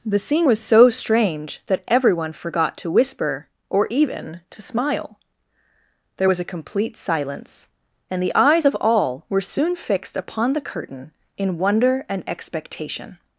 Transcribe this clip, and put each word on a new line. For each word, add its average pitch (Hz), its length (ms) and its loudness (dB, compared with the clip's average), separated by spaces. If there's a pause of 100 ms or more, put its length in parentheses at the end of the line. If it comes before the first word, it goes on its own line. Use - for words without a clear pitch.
The 202 140 0
scene 320 280 2
was 226 140 4
so 233 300 8
strange 180 760 -2
that 190 200 0
everyone 185 440 2
forgot 160 460 -4
to 165 140 -6
whisper 160 560 0 (220)
or 196 180 2
even 175 520 -2 (100)
to - 120 -14
smile. 247 580 -4 (1000)
There 190 120 2
was 180 120 2
a 175 60 -4
complete 196 520 -6
silence, - 720 -4 (420)
and 180 100 -2
the 180 140 -2
eyes 294 320 4
of 277 160 4
all 165 480 0
were 190 120 2
soon 330 340 0
fixed - 420 -4
upon 247 360 -2
the 294 80 -2
curtain 143 500 -10 (260)
in 190 220 -2
wonder 226 500 2
and 196 180 -4
expectation. - 920 -8 (200)